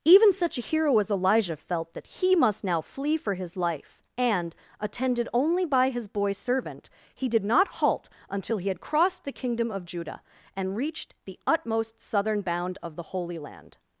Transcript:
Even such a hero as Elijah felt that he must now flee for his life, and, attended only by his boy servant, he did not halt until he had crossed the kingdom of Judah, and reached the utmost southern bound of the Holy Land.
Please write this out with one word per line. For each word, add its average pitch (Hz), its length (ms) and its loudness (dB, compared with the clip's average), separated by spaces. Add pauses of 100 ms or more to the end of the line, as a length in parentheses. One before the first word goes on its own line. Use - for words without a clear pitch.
Even 392 300 10
such - 240 -2
a 254 40 -2
hero 311 360 2
as 208 140 2
Elijah 185 440 2
felt - 380 -6
that - 140 -12
he 370 280 2
must 240 280 2
now 175 180 0
flee 294 360 -4
for 202 180 -4
his 180 200 -8
life, 170 440 -4 (180)
and, 190 380 -2 (240)
attended 240 540 -2
only 330 320 2
by 269 240 2
his 233 180 -6
boy 202 240 0
servant, 190 580 -4 (240)
he 262 160 -4
did 208 160 2
not 262 220 2
halt - 420 0 (200)
until 202 280 -2
he 180 100 -4
had 190 140 -4
crossed 339 440 0
the 277 60 -4
kingdom 233 380 -2
of 196 160 -6
Judah, 170 360 -8 (340)
and 190 200 -4
reached 285 380 -6 (120)
the 185 200 -12
utmost 226 560 -2
southern 208 400 0
bound 175 400 -4
of 165 140 -10
the 165 80 -8
Holy 175 340 -6
Land. 98 400 -12 (240)